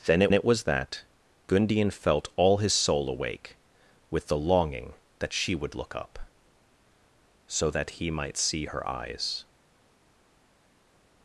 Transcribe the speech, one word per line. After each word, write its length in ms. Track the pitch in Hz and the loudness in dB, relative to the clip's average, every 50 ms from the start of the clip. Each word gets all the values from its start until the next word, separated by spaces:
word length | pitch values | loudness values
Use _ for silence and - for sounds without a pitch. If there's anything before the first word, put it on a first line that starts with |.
| - | 4
Then 160 | - 82 90 | 4 4 6
it 120 | 98 98 | 6 6
it 120 | 101 101 - | 4 4 4
was 200 | 117 120 110 - | 2 2 2 2
that 400 | - 71 65 67 - - - - _ _ _ _ _ _ _ _ - | -2 -2 -2 -2 -6 -10 -14 -14 _ _ _ _ _ _ _ _ 2
Gundian 420 | 92 98 110 104 110 107 104 98 | 2 2 4 4 4 2 2 0
felt 360 | - - - 90 76 73 - - _ | -2 0 0 0 2 2 -2 -4 _
all 220 | - 90 95 101 101 | 4 6 6 6 4
his 160 | 104 98 - | 2 0 2
soul 340 | - - - 78 71 69 65 | 2 2 2 2 2 0 -2
awake 480 | 64 64 65 60 50 - - - - _ _ _ _ _ _ _ _ _ _ _ | -4 -4 -6 -6 -6 -10 -14 -20 -20 _ _ _ _ _ _ _ _ _ _ _
with 180 | - 87 - - | -4 -4 -2 0
the 80 | 78 | -2
longing 580 | 76 73 85 92 90 85 76 67 60 60 67 - - _ _ _ _ | 0 2 4 4 4 4 2 -4 -8 -10 -12 -16 -20 _ _ _ _
that 140 | - - - | -6 -4 -2
she 200 | - - - 95 | -4 -2 -2 -2
would 220 | 78 71 69 - | -2 -4 -6 -6
look 180 | 62 - - - | -8 -8 -8 -8
up, 240 | - - - _ - - - _ _ _ _ _ _ _ _ _ _ _ _ _ _ _ _ _ _ _ _ _ _ _ | -10 -10 -10 _ -14 -14 -14 _ _ _ _ _ _ _ _ _ _ _ _ _ _ _ _ _ _ _ _ _ _ _
so 220 | _ - - 85 76 | _ -4 0 0 0
that 220 | 76 78 71 - | 0 -2 -4 -4
he 180 | - - 85 82 | -6 -6 -4 -4
might 280 | 80 76 71 67 - | -2 -4 -4 -6 -4
see 280 | - - - - 78 73 | -4 -4 -2 -2 -4 -6
her 200 | - - 71 - | -6 -6 -6 -6
eyes.... 580 | - 65 62 60 58 - - - - - - - _ _ _ _ _ _ _ _ _ _ _ _ _ _ _ _ _ _ _ _ _ _ _ _ _ _ _ _ _ _ _ _ _ _ _ | -6 -6 -6 -8 -10 -8 -8 -6 -6 -6 -8 -12 _ _ _ _ _ _ _ _ _ _ _ _ _ _ _ _ _ _ _ _ _ _ _ _ _ _ _ _ _ _ _ _ _ _ _